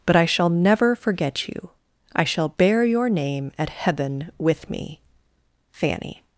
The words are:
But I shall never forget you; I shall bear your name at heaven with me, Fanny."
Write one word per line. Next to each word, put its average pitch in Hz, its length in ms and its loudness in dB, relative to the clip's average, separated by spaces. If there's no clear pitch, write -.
But 175 100 4
I 170 100 6
shall 175 240 0
never 208 460 2
forget 170 520 -4
you; - 240 -12
I - 80 2
shall 156 340 -2
bear 214 280 4
your 240 240 0
name 139 500 -2
at 156 100 -2
heaven 139 680 -4
with 160 320 -2
me, - 300 -10
Fanny." - 540 -6